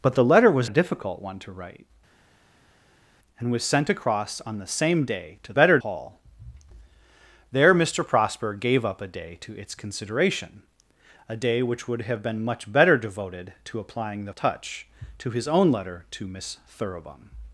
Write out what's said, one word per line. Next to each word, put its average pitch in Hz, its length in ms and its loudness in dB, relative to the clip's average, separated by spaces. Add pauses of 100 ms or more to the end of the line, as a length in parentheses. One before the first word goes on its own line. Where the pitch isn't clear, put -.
But 131 140 2
the 127 100 6
letter 202 260 8
was 127 180 0
a 113 60 -6
difficult 107 500 -2
one 95 200 -12
to 98 120 -16
write, 90 340 -16 (1500)
and 120 120 -2
was 117 120 0
sent 143 260 2
across 110 560 -2
on 110 140 -6
the 95 80 -12
same 160 380 0
day 90 380 -8
to - 100 -16
better 156 300 6
Hall. - 380 -10 (1300)
There 147 240 6
Mister 165 300 2
Prosper 110 500 0
gave 120 300 2
up 98 180 -4
a 98 60 -10
day 85 320 -12
to 110 140 -14
its 101 200 -14
consideration, 107 880 -4 (680)
a 113 80 -8
day 117 260 0
which 120 260 -4
would 117 140 -4
have 110 200 -6
been 110 220 -4
much 113 260 -6
better 151 260 6
devoted 95 560 -8 (120)
to - 160 -8
applying 104 460 -8
the 101 60 -10
touch - 560 -6 (320)
to 123 120 -6
his 120 160 -4
own 170 240 6
letter 90 420 -4
to 101 140 -10
Miss 92 300 -10 (220)
Thoroughbung. 82 500 -8 (240)